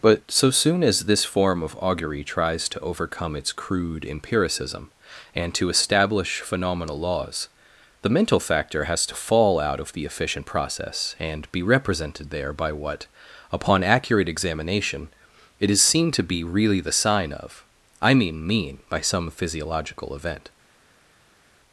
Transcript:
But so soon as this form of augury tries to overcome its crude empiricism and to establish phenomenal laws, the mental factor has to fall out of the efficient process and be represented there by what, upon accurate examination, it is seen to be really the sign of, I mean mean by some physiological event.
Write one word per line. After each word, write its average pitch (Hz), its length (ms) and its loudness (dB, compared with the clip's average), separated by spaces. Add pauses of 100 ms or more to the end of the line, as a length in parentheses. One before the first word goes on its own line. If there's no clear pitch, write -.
But 110 300 4
so - 180 4
soon 170 340 2
as 107 180 4
this 104 240 2
form 95 360 2
of 78 180 -6
augury 80 440 -2
tries 82 460 -2
to - 100 -8
overcome 82 560 -6
its 71 160 -6
crude 85 520 -4
empiricism 78 840 -2 (460)
and 87 180 -2
to 90 160 0
establish 101 680 2
phenomenal 87 600 -4
laws, 82 500 -4 (520)
the 101 80 2
mental 175 300 4
factor 76 460 -2
has 85 200 0
to - 100 -12
fall 107 440 4
out 71 200 -2
of 78 140 -10
the 76 120 -6
efficient 73 420 -6
process - 720 -4
and 78 320 -6
be 90 100 -2
represented 85 720 0
there 73 200 -4
by 78 200 -2
what, 73 340 -8 (460)
upon 95 320 2
accurate 104 460 4
examination, 80 800 -4 (500)
it 101 100 2
is 101 140 6
seen 165 300 4
to - 100 0
be 87 200 -2
really 98 380 2
the 76 100 -4
sign 101 400 2
of, - 360 -14 (340)
I 127 140 6
mean 80 300 0
mean 85 340 0 (100)
by 80 120 -2
some 85 280 -2
physiological 78 840 -6
event. 73 360 -8 (1200)